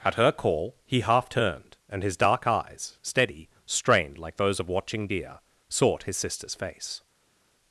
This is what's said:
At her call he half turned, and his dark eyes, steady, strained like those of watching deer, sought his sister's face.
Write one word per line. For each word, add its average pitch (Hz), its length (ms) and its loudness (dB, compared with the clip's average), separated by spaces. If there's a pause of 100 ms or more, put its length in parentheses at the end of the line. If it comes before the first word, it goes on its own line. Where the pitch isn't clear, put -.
At 98 120 0
her 123 160 6
call 95 440 -2 (100)
he 127 160 0
half 117 280 2
turned, 104 480 -2 (100)
and 98 140 -6
his 95 160 -2
dark 107 300 2
eyes, - 560 -2
steady, 98 460 0 (180)
strained 80 500 2
like 82 200 -10
those 98 220 2
of 90 80 -4
watching 98 400 -4
deer, 80 340 -6 (280)
sought 98 360 0
his 95 140 -8
sister's - 380 -8
face. - 460 -12 (680)